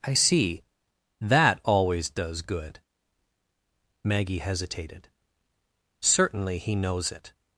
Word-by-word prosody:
"I 135 - -3
see. 140 - +4 0.6
That - - +5
always 90 -6 +1
does 80 -1 -6
good." 80 -2 -9 1.3
Maggie 100 -3 -1
hesitated. 90 -3 -7 0.9
"Certainly 100 - +2
he 105 +3 -4
knows 90 -3 -2
it. - - -17
95 Hz, 95 wpm, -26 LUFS, 85-105 Hz, 1.3 s, That